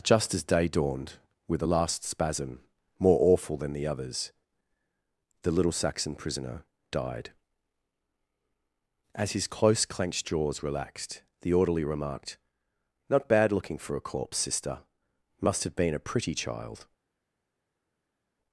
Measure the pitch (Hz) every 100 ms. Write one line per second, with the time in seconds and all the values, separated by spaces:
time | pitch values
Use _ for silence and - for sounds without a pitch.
0 | - 110 - 95 - 85 85 82 71 65
1 | 69 - _ _ - 80 82 82 82 -
2 | - - 80 76 67 64 _ _ _ _
3 | 92 78 82 90 - 76 73 71 73 69
4 | 64 60 - _ _ _ _ _ _ _
5 | _ _ _ _ 90 85 85 - 78 -
6 | 78 69 80 69 64 78 - _ _ 73
7 | 64 60 - _ _ _ _ _ _ _
8 | _ _ _ _ _ _ _ _ _ _
9 | _ - 104 101 - - 110 110 - -
10 | 90 - - 82 76 71 73 71 67 -
11 | - - _ _ 87 87 90 82 76 76
12 | 71 67 - - _ _ _ _ _ _
13 | _ 135 - 107 107 98 - 76 - 69
14 | - 69 - - 67 - 71 67 _ _
15 | _ _ _ _ 95 - - - 85 73
16 | - 123 85 76 - 57 57 110 - _
17 | _ _ _ _ _ _ _ _ _ _
18 | _ _ _ _ _